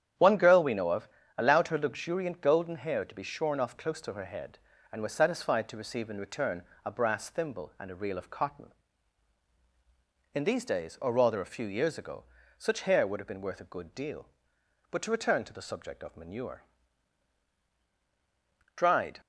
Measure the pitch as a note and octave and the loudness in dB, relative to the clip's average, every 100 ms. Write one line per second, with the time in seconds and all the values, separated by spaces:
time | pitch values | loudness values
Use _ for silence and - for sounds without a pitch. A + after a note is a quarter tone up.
0 | _ _ F3+ G#3 F3 F#3 D3 G2+ E2+ F#2+ | _ _ 6 8 8 8 6 0 0 0
1 | - _ _ - A#2 D3+ D#3+ D#3 D3 - | -4 _ _ 0 6 6 4 0 -2 -4
2 | - F3+ F3+ E3+ C#3+ D#3+ E3+ E3 D#3+ B2 | -4 -4 -4 0 4 4 2 -8 -4 -4
3 | F#2 F#2+ - - D#3 C#3+ B2 - D#3+ D#3 | -4 -10 -10 -4 -2 0 -2 -2 -6 -6
4 | - G2+ F#2 F#2 C#2+ - _ _ _ G#2+ | -8 -8 -8 -8 -10 -14 _ _ _ -6
5 | G#2+ - D#3+ E3 - A#2+ G#2+ A2 G#2+ A#2+ | -6 4 4 4 0 0 0 -10 -8 -6
6 | G#2+ G#2 G2 - B2+ F2 - - G#2+ G#2 | -6 -8 -8 -4 -2 -2 -10 -10 -10 -2
7 | A#2 G#2+ - - E3 G2 D2+ - F#2+ F2+ | 0 0 -6 -6 -6 -8 -12 -12 -12 -6
8 | G2+ F#2 - - C#3+ - - _ _ _ | -4 -4 -8 -4 -4 -4 -20 _ _ _
9 | _ _ _ _ _ _ _ _ _ _ | _ _ _ _ _ _ _ _ _ _
10 | _ _ _ C#3+ D#3 B3+ - F#2+ D#2+ - | _ _ _ -2 0 0 0 -4 -4 -6
11 | C3 A#2+ A#2+ G#2+ F2+ - A2 G2+ D#3+ B2+ | 0 4 4 2 -6 -6 -6 -2 -4 -4
12 | F2 - - - - _ - G#3+ F#3+ F3+ | -12 -14 -14 -20 -20 _ -4 -2 2 2
13 | G#2 G2 G2 F#2+ G2 F2+ F#2 F2+ E2+ - | 2 -2 -6 -8 -8 -8 -12 -12 -12 -8
14 | D3 E2 - _ _ _ _ _ _ F3 | -8 -8 -14 _ _ _ _ _ _ -8
15 | - A3+ A#3+ D#3+ G#2+ - - F#2 - - | -4 -2 0 0 -2 -12 -10 -8 -10 -12
16 | - - E2 G#2 A2+ B1 _ _ _ _ | -12 -12 -12 -8 -8 -12 _ _ _ _
17 | _ _ _ _ _ _ _ _ _ _ | _ _ _ _ _ _ _ _ _ _
18 | _ _ _ _ _ _ _ - F3 D#3 | _ _ _ _ _ _ _ 2 4 4
19 | E2+ - | 0 -8